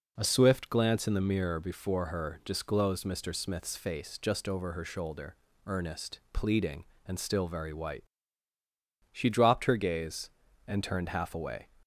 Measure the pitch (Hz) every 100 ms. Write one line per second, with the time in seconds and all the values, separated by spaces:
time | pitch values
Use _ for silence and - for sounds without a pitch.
0 | _ - 104 - 127 131 - 117 113 113
1 | - 101 95 98 90 82 90 - - 92
2 | 82 87 78 78 - 98 - 104 101 92
3 | 98 90 - - - 87 - - 98 78
4 | - - 107 98 - 95 90 85 82 -
5 | 82 76 73 - _ _ - 95 85 82
6 | - - _ - 107 107 87 71 - _
7 | - 92 - 104 87 85 80 78 80 -
8 | _ _ _ _ _ _ _ _ _ _
9 | _ - 123 113 117 - - 117 95 82
10 | 80 - - _ _ _ - 101 - 92
11 | 87 92 82 85 73 55 - -